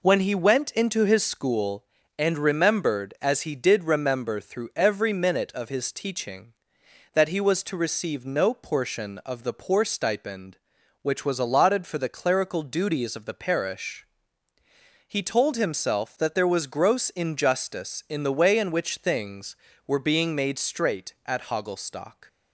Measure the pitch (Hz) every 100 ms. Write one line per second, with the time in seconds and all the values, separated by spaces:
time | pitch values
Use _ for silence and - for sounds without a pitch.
0 | 185 196 190 202 180 254 302 - 233 220
1 | 208 214 - - 135 113 101 101 _ _
2 | _ - 156 156 147 147 190 220 131 104
3 | 98 - 139 143 160 139 175 202 160 151
4 | 143 131 117 107 - - 117 - 196 196
5 | 220 196 180 147 107 - 117 135 - -
6 | 196 180 - 95 117 _ _ _ _ -
7 | _ 156 156 190 202 185 - 175 165 -
8 | 170 143 127 139 196 247 - 147 127 -
9 | 104 98 - 123 120 - - 196 220 -
10 | 117 107 104 95 95 - _ _ _ _
11 | 139 135 143 127 120 131 180 202 175 151
12 | 127 - 175 190 190 175 147 147 202 156
13 | 117 113 107 104 - 165 95 98 - -
14 | _ _ _ _ _ _ _ _ _ _
15 | _ 208 180 226 285 233 196 151 127 104
16 | 110 _ 156 185 180 175 139 143 185 254
17 | - - 170 143 139 127 - 98 95 -
18 | _ 147 143 139 175 220 196 165 - -
19 | 185 135 101 98 - - _ _ - 139
20 | 147 156 165 147 139 135 - - 160 101
21 | - _ - 127 - 110 104 98 - 95
22 | 95 _ - _ _